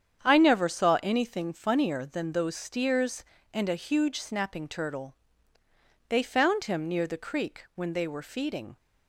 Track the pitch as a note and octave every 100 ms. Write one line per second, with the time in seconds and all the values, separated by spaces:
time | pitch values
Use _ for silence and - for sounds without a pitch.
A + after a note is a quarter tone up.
0 | _ _ B3 D4 D#4+ A3 F3 - F3 E3
1 | F#3+ A#3 A#3 F#3 E3+ E3 G#3+ B3+ A#3+ C#3
2 | C#3 F3 E3 E3+ E3 D#3+ - B3 C4 B3+
3 | B3+ - - _ _ A3 G3 F3 - D4+
4 | D4+ - - G#3 G3 E3+ D3+ - D#3 C#3
5 | C3+ _ _ _ _ _ _ _ _ _
6 | _ A#3+ B3 C4 D4 G#4 - E3+ D#3 F3
7 | E3+ D#3+ - D4+ G3+ - - - F3 E3+
8 | E3 D3 - B3 D4 F#3 A2 - _ _